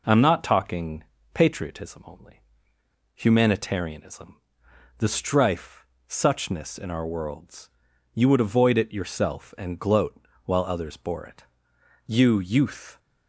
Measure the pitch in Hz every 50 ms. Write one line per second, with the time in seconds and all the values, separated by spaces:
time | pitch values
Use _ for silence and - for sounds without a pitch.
0 | _ 113 110 110 127 151 170 - - - 113 95 - - 90 85 82 82 78 78
1 | - _ _ _ _ _ _ - 123 - - - - 71 - - 82 - - -
2 | - - 90 _ - - - _ _ _ _ _ _ _ _ _ _ _ _ _
3 | _ _ _ _ - 117 113 113 113 110 101 - - - 101 90 87 82 78 76
4 | - 90 - - - - - _ _ _ _ _ _ - - - - _ _ _
5 | 110 104 - - - - 143 143 131 104 87 - - - - - _ _ _ _
6 | _ _ - - - 147 135 - - - 92 78 71 - - - - 90 85 82
7 | 80 80 85 82 78 76 73 80 82 _ - - - _ _ _ _ _ _ _
8 | _ _ _ 117 120 135 139 123 117 98 101 123 123 123 120 113 107 - - 101
9 | 90 - - - 104 82 71 71 - - - - 101 90 87 85 - 101 104 107
10 | 90 - _ - _ _ _ _ _ - 90 90 90 95 90 85 82 78 - -
11 | _ 90 85 78 - - _ - - _ _ _ _ _ _ _ _ _ _ _
12 | _ - 110 117 131 123 113 101 92 87 107 131 139 107 - - - - - _
13 | _ _ _ _ _